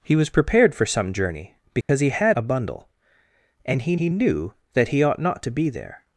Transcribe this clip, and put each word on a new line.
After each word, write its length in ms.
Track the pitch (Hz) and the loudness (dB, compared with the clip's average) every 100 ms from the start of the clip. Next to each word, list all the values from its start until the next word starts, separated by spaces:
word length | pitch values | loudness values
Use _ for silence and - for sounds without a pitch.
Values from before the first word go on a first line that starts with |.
He 120 | - | 2
was 140 | 156 151 | 2 4
prepared 440 | - 147 226 226 | 2 2 4 4
for 120 | - | 4
some 280 | - - 95 | -2 0 -2
journey, 420 | 98 92 78 87 _ _ | -2 -4 -4 -14 _ _
because 260 | 127 - 139 | -6 0 0
he 100 | 143 | 0
had 280 | - 220 | 0 0
a 60 | 165 | 0
bundle. 480 | 117 131 98 60 _ _ _ _ _ _ _ _ | 0 -4 -4 -8 _ _ _ _ _ _ _ _
And 180 | - 131 | -4 -2
he 140 | 139 | 0
he 140 | 175 170 | 0 0
knew 460 | 185 247 76 85 _ _ | 2 0 0 -4 _ _
that 160 | - 117 | 0 2
he 120 | 139 | 2
ought 180 | 147 - | 2 0
not 220 | 175 - | -4 -4
to 80 | 127 | -6
be 180 | 131 160 | -2 -4
there. 320 | 113 50 - _ | -4 -12 -18 _